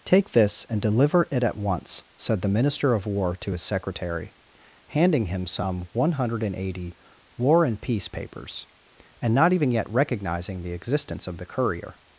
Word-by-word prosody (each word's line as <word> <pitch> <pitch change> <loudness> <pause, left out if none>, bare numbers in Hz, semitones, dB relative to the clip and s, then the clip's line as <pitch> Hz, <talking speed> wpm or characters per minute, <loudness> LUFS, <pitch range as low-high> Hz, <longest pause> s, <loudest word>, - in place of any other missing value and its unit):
Take 195 +2 +4
this 105 -4 +5
and 110 -3 -3
deliver 140 - +4
it 125 -3 +1
at 120 - +1
once," 100 -4 -2 0.2
said 110 -5 +1
the - - -1
minister 130 +5 +3
of 100 - -3
war 100 -4 -1
to 95 - -6
his 90 -2 -3
secretary,» 90 -4 -3 0.5
handing 150 - +3
him 90 +1 -4
some 90 -1 -1
one 130 +9 +2
hundred 115 -5 -2
eighty 95 -3 -5 0.4
WAR 160 +7 +5
AND 110 -5 -3
PEACE. 110 -7 -1
papers - - -9 0.5
and 115 -1 +1
not 165 +7 +6
even 150 -8 +3
yet 115 -3 -1
recognizing 100 - -1
the 90 0 -7
existence 140 +7 -2
of 90 - -6
the 90 - -10
courier. 90 -4 -3
105 Hz, 170 wpm, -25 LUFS, 90-130 Hz, 0.5 s, not